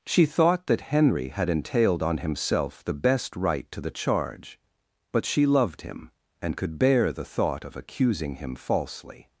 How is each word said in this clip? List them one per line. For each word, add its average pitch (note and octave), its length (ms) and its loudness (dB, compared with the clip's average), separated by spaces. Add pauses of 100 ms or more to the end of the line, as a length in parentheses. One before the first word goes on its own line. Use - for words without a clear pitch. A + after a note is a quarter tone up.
She F3 200 6
thought E3+ 420 2
that - 140 2
Henry G#2 480 2
had E2+ 200 0
entailed F2 520 2
on D#2+ 160 0
himself D2+ 680 -2
the E2+ 100 -4
best B2 420 0
right E2+ 360 -2
to - 100 -8
the D#2 100 -4
charge; D2 680 -4 (520)
but A#2 140 0
she C#3+ 200 2
loved C3 360 2
him, - 300 -12 (300)
and E2 160 -2
could D#2+ 220 -6
bear B2+ 340 4
the D2+ 120 -8
thought D#2 380 -2
of C#2+ 120 -14
accusing D#2 600 -2
him C2 200 -8
falsely. - 720 -6 (120)